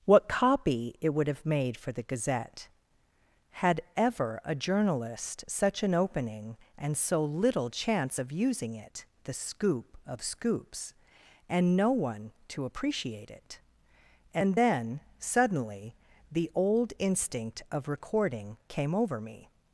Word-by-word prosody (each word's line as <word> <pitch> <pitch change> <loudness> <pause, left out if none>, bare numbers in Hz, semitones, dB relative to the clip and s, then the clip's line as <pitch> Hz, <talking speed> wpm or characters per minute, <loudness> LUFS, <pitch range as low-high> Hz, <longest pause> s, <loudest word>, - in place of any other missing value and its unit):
What 205 +1 +9
copy 155 - +3
it 160 -1 +1
would 150 0 +2
have 145 0 -3
made 135 -7 +1
for 130 +4 -7
the 120 - -6
Gazette! 120 0 -3 0.9
Had 175 -3 +3
ever 205 - +1
a 160 - -2
journalist 140 - 0
such 200 +1 +1
an 195 -3 +3
opening 115 - -1 0.2
and 145 +1 -3
so 160 +2 +3
little 155 - +1
chance 135 - 0
of 130 +1 -5
using 180 - -1
it 105 - -13 0.2
the - - -7
scoop - - -2
of - - -10
scoops, - - -3 0.6
and 180 +1 +4
no 210 +6 +5
one 110 - -2 0.2
to 140 -4 -5
appreciate 125 - -4
it? - - -16 0.8
And 195 +1 +3
then, 135 - +3 0.2
suddenly, 120 - +1 0.4
the 165 +1 -1
old 215 +5 +3
instinct 125 -12 -1
of 145 -3 -4
recording 145 - -2
came 150 +5 -2
over 220 - 0
me. 110 -1 -14
150 Hz, 135 wpm, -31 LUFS, 120-195 Hz, 0.9 s, What